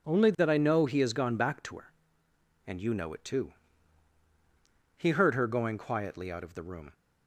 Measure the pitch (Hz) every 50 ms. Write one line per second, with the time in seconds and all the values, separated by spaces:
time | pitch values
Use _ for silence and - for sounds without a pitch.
0 | _ 156 160 196 226 220 180 180 170 156 156 151 147 151 160 165 160 127 127 143
1 | 135 117 110 143 131 120 117 107 117 139 147 - - - 87 85 - - _ _
2 | _ _ _ _ _ _ _ _ _ _ _ _ _ - 95 87 98 117 113 98
3 | 82 80 78 - _ - 127 135 101 - - _ _ _ _ _ _ _ _ _
4 | _ _ _ _ _ _ _ _ _ _ _ _ _ _ _ _ _ _ _ _
5 | - 170 156 175 196 160 127 131 123 113 113 123 117 113 110 101 - - 123 107
6 | 104 92 - 85 90 92 87 85 87 82 82 92 80 90 90 82 76 71 _ _
7 | _ _ _ _ _